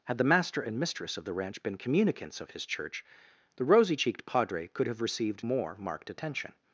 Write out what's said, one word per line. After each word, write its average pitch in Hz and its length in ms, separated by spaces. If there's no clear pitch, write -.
Had 120 120
the 123 60
master 160 380
and 110 180
mistress 139 380
of 87 80
the 95 80
ranch 92 300
been 98 140
communicants 151 640
of 80 100
his - 140
church, - 380
the 127 60
rosy 180 320
cheeked 131 320
padre 92 420
could - 200
have 113 140
received 110 420
more 113 380
marked 90 320
attention. - 420